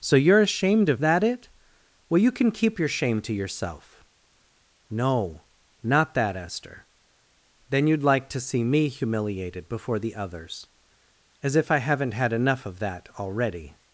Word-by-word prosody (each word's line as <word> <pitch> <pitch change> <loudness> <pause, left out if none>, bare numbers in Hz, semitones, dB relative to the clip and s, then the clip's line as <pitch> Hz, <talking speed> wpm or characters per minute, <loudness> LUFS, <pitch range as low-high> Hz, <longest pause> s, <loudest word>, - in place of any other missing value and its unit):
"So - - +4
you're 180 +10 +8
ashamed 205 0 +3
of 140 -2 +1
that 160 +5 +4
it? 240 +2 -1 0.6
Well, 170 +1 +4
you 245 +3 +5
can 240 -2 +2
keep 220 -1 0
your 160 - +2
shame 120 -7 -1
to 115 - -5
yourself." 100 -2 -7 0.8
"No, 115 - -2 0.4
not 150 +6 +2
that, 100 -4 0
Esther" 90 -2 -11 0.8
"Then 135 +2 +2
you'd 155 -1 +2
like 135 -1 +3
to 135 - -5
see 130 -1 -2
me 150 +6 +3
humiliated 105 -9 -5
before 115 -1 -4
the 115 0 -6
others, 90 -5 -10 0.8
as 140 +1 -1
if 160 - +3
I 155 -2 +4
haven't 140 -2 -1
had 120 +1 0
enough 130 +3 +1
of 90 -2 -11
that 95 -4 -7
already." 95 - -5
130 Hz, 160 wpm, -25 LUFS, 105-155 Hz, 0.8 s, you're